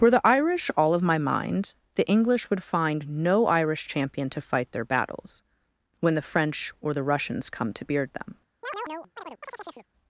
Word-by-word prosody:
Were 230 - +9
the 250 -1 +6
Irish 315 +9 +4
all 155 +3 +5
of 175 - 0
my 165 -2 +3
mind, 185 +6 -2 0.2
the - - 0
English 225 +4 +3
would 200 -2 -1
find 155 -4 -1
no 175 +9 +2
Irish 155 -4 +2
champion 140 -2 -3
to 150 - -6
fight 125 -3 -2
their 115 - -4
battles - - -3 0.6
when 165 -1 +3
the 150 -3 -3
French 155 -3 -1
or 150 -1 -2
the 140 - -2
Russians 145 -1 -2
come 115 -2 -4
to - - -11
beard 145 -3 -1
them." - - -12
155 Hz, 165 wpm, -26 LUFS, 145-190 Hz, 0.6 s, Were